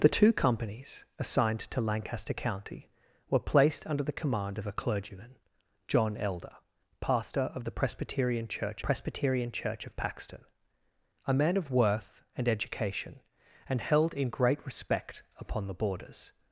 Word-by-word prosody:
The 150 - +10
two 220 +6 +7
companies 120 - -1
assigned 110 0 +6
to - - -3
Lancaster 110 0 -1
County 100 -5 -5 0.4
were - - +4
placed 145 +1 +4
under 145 -2 -1
the 150 - -2
command 105 - -2
of 110 - -5
a 105 - -3
clergyman, 105 +2 -4 0.5
John 110 -2 +2
Elder, 95 -5 -4 0.4
pastor - - 0
of - - -7
the - - -3
Presbyterian 125 -4 -1
Church 105 0 -4
Presbyterian 130 -2 0
Church - - -4
of - - -14
Paxton; - - -5 0.8
a 135 - +3
man 155 +7 +3
of 155 -9 -1
worth 105 -4 +2
and 125 - -2
education, 105 -2 -2 0.5
and 130 -3 0
held 155 +2 +3
in 140 -2 0
great 125 +4 +2
respect 135 - -2
upon 105 -3 -5
the 95 - -6
borders. 95 -2 -3
120 Hz, 145 wpm, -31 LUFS, 105-135 Hz, 0.8 s, The